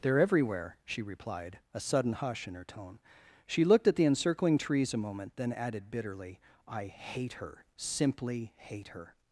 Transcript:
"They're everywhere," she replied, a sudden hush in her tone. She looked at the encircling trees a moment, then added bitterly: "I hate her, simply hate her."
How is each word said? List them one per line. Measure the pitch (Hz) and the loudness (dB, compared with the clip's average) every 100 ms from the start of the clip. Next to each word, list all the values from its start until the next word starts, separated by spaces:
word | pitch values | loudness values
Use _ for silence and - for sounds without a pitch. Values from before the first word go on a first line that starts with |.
"They're | 135 135 | 4 4
everywhere," | 190 175 123 92 85 - | 6 6 2 -2 -8 -14
she | - - | -10 -8
replied, | 104 92 - 90 87 - _ | -8 -8 -8 -8 -8 -14 _
a | - | -10
sudden | - 139 123 | 0 2 2
hush | 107 135 113 - | -2 -4 -6 -10
in | |
her | 90 | -12
tone. | - - 92 98 _ - - _ - | -14 -14 -16 -18 _ -20 -20 _ -4
She | - | 2
looked | 165 226 214 | 6 6 6
at | |
the | - | 6
encircling | 156 135 175 165 175 151 | 6 6 2 2 4 4
trees | - 139 131 | 2 0 0
a | 117 | -2
moment, | 107 98 98 | -4 -8 -10
then | - 120 | -6 -6
added | 117 120 107 101 | -4 -6 -6 -8
bitterly: | 117 107 95 92 92 _ _ - | -8 -8 -10 -12 -16 _ _ -10
"I | 117 98 | -10 -8
hate | - - 127 123 | -12 -10 -8 -8
her, | - 85 - _ - | -8 -14 -14 _ -12
simply | - - 143 127 123 120 110 _ | -8 2 2 2 -6 -6 -8 _
hate | - 104 98 | -14 -12 -12
her." | 90 85 _ _ | -14 -16 _ _